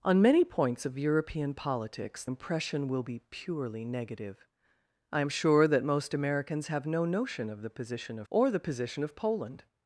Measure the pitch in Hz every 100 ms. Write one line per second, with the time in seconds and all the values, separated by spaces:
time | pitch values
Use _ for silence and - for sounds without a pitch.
0 | 185 185 220 320 349 - 131 123 135 131
1 | 147 156 156 160 143 139 147 123 110 -
2 | 107 - - 127 - 160 - 151 139 131
3 | 123 117 _ - - 160 123 110 117 123
4 | 113 113 101 92 _ _ _ _ _ _
5 | _ 151 143 - 160 151 156 139 139 143
6 | - 147 143 143 139 151 151 151 143 165
7 | 170 185 254 - 110 107 113 - 117 120
8 | - 113 104 208 262 190 170 123 123 -
9 | 147 - 214 220 113 - _ _